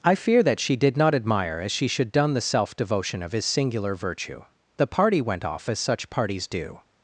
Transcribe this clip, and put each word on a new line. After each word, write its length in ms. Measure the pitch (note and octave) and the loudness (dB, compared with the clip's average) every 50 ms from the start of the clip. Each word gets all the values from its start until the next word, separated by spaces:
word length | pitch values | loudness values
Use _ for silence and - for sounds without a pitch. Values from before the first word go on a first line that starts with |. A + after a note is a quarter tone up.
| - | 6
I 120 | E3+ F#3+ | 6 4
fear 260 | - - A3+ A3+ B3 | 6 4 4 4 6
that 180 | A3 D3 A2+ - | 6 4 2 0
she 160 | - - C#3 | 0 -2 2
did 220 | A2+ C3+ C#3 A#2+ | 4 4 2 4
not 160 | C#3+ D#3 D#3 D3+ | 4 2 4 2
admire 460 | C3 G#2+ A2+ A2 G2 F#2 E2 D#2+ E2 | 2 2 2 2 2 0 -2 -4 -4
as 120 | F2+ G#2 | -4 -4
she 160 | - - C#3+ | -2 -2 -2
should 240 | B2 - - C3 G#2+ | -2 0 -2 -2 2
done 220 | - D3 D3 D3+ C#3+ | 2 2 2 2 0
the 80 | B2 | -2
self 340 | - - - A#2+ G#2 - - | -2 0 2 2 0 0 -2
devotion 460 | - A#2 F#2+ A2 G2 F#2 - - F#2+ | -6 -2 0 0 -2 -2 -4 -6 -6
of 120 | F2 D#2+ A2+ | -6 -4 -4
his 120 | A2 - | -2 -2
singular 500 | - - C#3+ C#3 C3 A#2 A2+ G2+ G2+ G2 | 0 0 0 0 0 -2 -2 -2 -4 -4
virtue. 460 | F2+ G#2 F#2 E2 - - - C2+ - - _ _ _ _ _ _ | -4 -4 -6 -6 -6 -8 -10 -10 -14 -16 _ _ _ _ _ _
The 100 | - C#3+ | -2 -2
party 340 | - - - G3 A3 G#3 D#3+ | 0 2 0 2 2 2 0
went 240 | A#2+ A2 G2 F2 - | 0 -2 -4 -4 -4
off 240 | E2 D#2 D#2 - - | -6 -8 -6 -6 -6
as 100 | A2 - | -4 -4
such 300 | - - G2 - - | -2 -2 -2 -4 -4
parties 400 | _ - - A2+ G2+ G2 F#2 - - | _ -4 -2 -2 -2 -4 -6 -6 -6
do. 320 | - F2+ D#2 - - - _ _ _ _ | -6 -6 -6 -8 -12 -16 _ _ _ _